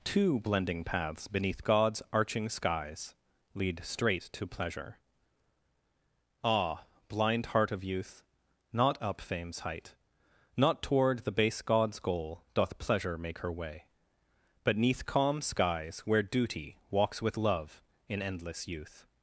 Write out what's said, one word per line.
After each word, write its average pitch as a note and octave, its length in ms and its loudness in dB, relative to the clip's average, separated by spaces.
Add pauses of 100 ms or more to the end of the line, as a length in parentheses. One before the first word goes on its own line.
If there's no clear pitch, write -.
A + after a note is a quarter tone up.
Two F#3 360 4
blending F#2 440 0
paths D#2+ 440 -4
beneath F#2+ 360 -2
God's A2 380 4 (100)
arching A2 380 0
skies D#2 640 -4 (380)
Lead F#2 300 -2
straight G2+ 400 -2 (100)
to - 140 -6
Pleasure. - 520 -8 (1400)
Ah! G2 420 0 (220)
blind A2 400 0
heart G#2+ 260 4
of F#2+ 100 -6
youth, F#2+ 400 -4 (500)
Not B2+ 280 2
up G2+ 200 -4
fame's E2+ 400 -8
height, - 360 -8 (600)
not C#3+ 260 2
toward C3 380 2
the G#2+ 120 -4
base A2 300 2
god's A2 380 2
goal, E2 440 -4 (100)
Doth G2+ 240 2
Pleasure F#2 400 -2
make E2 220 -6
her F2 120 -4
way, E2 340 -8 (760)
but G#2+ 140 4
'neath B2 280 2
calm C#3+ 360 2
skies E2 640 0
Where G#2+ 160 4
Duty G2+ 560 -4 (120)
walks G2+ 300 2
with A2 180 -2
Love F#2+ 460 -2 (260)
in G2+ 140 -4
endless E2+ 460 -8
youth." D#2 400 -10 (140)